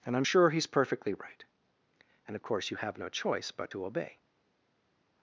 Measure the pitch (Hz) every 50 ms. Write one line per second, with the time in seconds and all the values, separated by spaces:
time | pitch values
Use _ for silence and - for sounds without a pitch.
0 | - 120 123 127 135 - - 185 175 160 151 165 143 - - 143 131 - 123 -
1 | - 107 92 - - - - _ - _ _ _ _ _ _ _ _ _ _ _
2 | - _ _ _ _ - 104 101 - - 120 95 - - 107 - - 107 98 -
3 | 95 87 - - - 202 131 92 - - - - - - - 101 92 95 - 170
4 | - - - _ _ _ _ _ _ _ _ _ _ _ _ _ _ _ _ _
5 | _ _ _ _